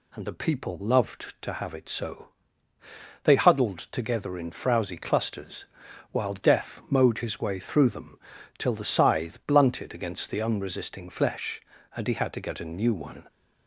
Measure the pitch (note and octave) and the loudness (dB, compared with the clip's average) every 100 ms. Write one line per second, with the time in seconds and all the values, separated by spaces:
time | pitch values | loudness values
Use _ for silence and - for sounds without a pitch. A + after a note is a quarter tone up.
0 | _ - G2 F#2 - C#3 A2+ E2+ G#2 B2+ | _ -10 -8 -4 -2 -2 -4 -6 2 4
1 | A2+ - - - - - F#2+ D#2+ - - | 2 -6 -14 -10 -8 -6 -8 -8 -8 -6
2 | E2 - - _ _ _ _ _ - - | -6 -8 -16 _ _ _ _ _ -20 -20
3 | - - - C3+ F3+ C#3 A#2 F2+ - - | -20 -2 4 6 6 6 0 -2 -8 -6
4 | A2+ A2+ F#2 F2+ E2+ - C3 A#2 G2+ E2+ | -2 -4 -4 -6 -6 -4 0 2 0 -6
5 | - C#3+ - - - - - _ - - | 0 0 0 -8 -14 -16 -16 _ -20 -20
6 | - A#2+ G2+ G2+ - B2+ - - - C3+ | -6 -4 -4 2 4 4 0 -16 0 6
7 | B2+ A2+ A2+ - A2 F#2+ - D3+ C3 E2 | 6 4 -6 -4 -4 -4 0 4 4 2
8 | - - - - - _ B2+ G#2+ - - | -12 -20 -20 -20 -20 _ -2 -2 0 4
9 | C#3 E2+ E2 - - C#3+ C3+ - - F2+ | 4 4 -2 -10 4 6 6 2 -10 -8
10 | F2+ E2+ - G#2 A2+ G#2 G2 F#2 - - | -6 -6 -4 -4 -2 -2 -2 -6 -8 -10
11 | F2+ - C#3 - - - _ - _ - | -14 0 0 0 -10 -12 _ -20 _ -6
12 | A2 A2+ G#2+ - F#2 D#2 D#2+ E2+ A#2 G2 | -4 -2 -4 -4 -8 -6 -8 -2 0 0
13 | D2+ D2 - _ _ _ | -6 -12 -20 _ _ _